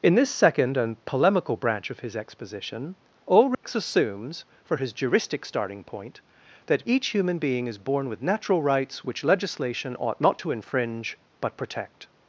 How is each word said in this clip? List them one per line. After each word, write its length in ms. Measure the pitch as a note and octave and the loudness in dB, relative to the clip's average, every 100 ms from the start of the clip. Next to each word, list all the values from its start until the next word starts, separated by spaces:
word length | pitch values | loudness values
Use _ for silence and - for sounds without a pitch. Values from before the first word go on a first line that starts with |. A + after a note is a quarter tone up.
In 120 | F3+ | 6
this 160 | F#3+ C4+ | 4 2
second 460 | - F3+ D3+ B2+ C3+ | 4 4 4 0 0
and 260 | A2+ A2+ | -2 -4
polemical 520 | - C3 E3+ G3 - A2 | -4 2 4 2 -2 -2
branch 340 | A#2+ G#2 - | 0 -2 -6
of 80 | - | -10
his 160 | A#2+ | -8
exposition, 800 | G#2+ G#2+ - G2+ G2+ - A2+ D3 F#3 _ _ - | -8 -10 -14 -12 -10 -10 -10 -10 -12 _ _ 6
Ulrichs 460 | F#3 C4 B3 - | 6 6 0 -4
assumes, 720 | A3+ - F#3+ A#2+ G2+ A#2+ E3 - _ | -6 0 2 2 -2 -10 -12 -16 _
for 120 | _ D#3+ | _ -2
his 160 | C3 | -2
juristic 520 | - B2+ G3+ - C#3+ | -4 2 2 0 -8
starting 380 | - - G2 G2+ | -4 -6 -4 -8
point, 380 | - G#2 G#2+ - _ _ _ - | -12 -12 -12 -16 _ _ _ -20
that 160 | - C#3+ - | -2 0 2
each 220 | C4 - | 0 0
human 280 | G#3 F3+ E3+ | 0 0 0
being 300 | C#3+ B2 B2 | 0 0 -2
is 100 | G#2 | -6
born 320 | G2 C#3 C3+ | -2 -2 -2
with 140 | G2+ | -4
natural 400 | C#3+ A3 - F3+ | -2 -2 0 2
rights 400 | C#3+ C3+ C3+ - | 4 2 0 -6
which 200 | - A#2 | -8 -2
legislation 720 | C#3+ F#3+ F#3+ - B2+ A#2+ C3 B2 | 2 2 0 -4 -4 -4 -8 -4
ought 220 | A#2+ - | -4 2
not 200 | E3+ - | 2 2
to 140 | E3+ | -4
infringe 680 | A#2 - C3 A#2 A2+ A2+ - _ _ | -4 -2 -2 0 -4 -8 -12 _ _
but 160 | A#2 - | -6 -4
protect. 520 | B2 - G2+ _ - _ | -8 -6 -10 _ -20 _